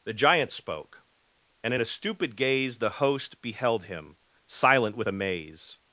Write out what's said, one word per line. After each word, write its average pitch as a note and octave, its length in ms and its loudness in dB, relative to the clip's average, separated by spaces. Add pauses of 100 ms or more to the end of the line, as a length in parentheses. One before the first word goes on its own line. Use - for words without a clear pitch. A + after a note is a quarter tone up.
The A2 100 -8
giant C#3+ 380 4
spoke; - 520 -12 (600)
and A#2 120 0
in B2+ 80 0
a A#2 40 2
stupid F3+ 520 -4
gaze C3 420 0
The A2 220 -2
host C#3 420 0
beheld A#2 440 -2
him, D#2+ 300 -12 (300)
silent B2+ 500 4
with G#2+ 140 0
amaze! F#2 720 -4 (140)